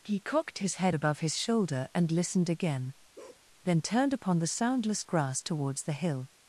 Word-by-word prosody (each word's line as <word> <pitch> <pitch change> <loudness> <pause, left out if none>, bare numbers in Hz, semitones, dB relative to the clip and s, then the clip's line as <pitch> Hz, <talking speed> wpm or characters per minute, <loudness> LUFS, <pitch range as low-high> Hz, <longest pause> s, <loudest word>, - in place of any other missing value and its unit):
He 205 -2 -2
cocked 310 - -1
his 195 -3 -1
head 180 -1 +2
above 150 -1 +1
his 155 -1 0
shoulder 175 - 0
and 175 -2 +2
listened 175 +2 +1
again, 145 -6 -2 0.7
then 175 -3 +3
turned 260 - +2
upon 185 -9 +1
the 165 - 0
soundless 230 +1 +1
grass 140 -5 0
towards 140 -6 -2
the 160 - -4
hill. 140 -4 -3
170 Hz, 175 wpm, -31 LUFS, 150-200 Hz, 0.7 s, then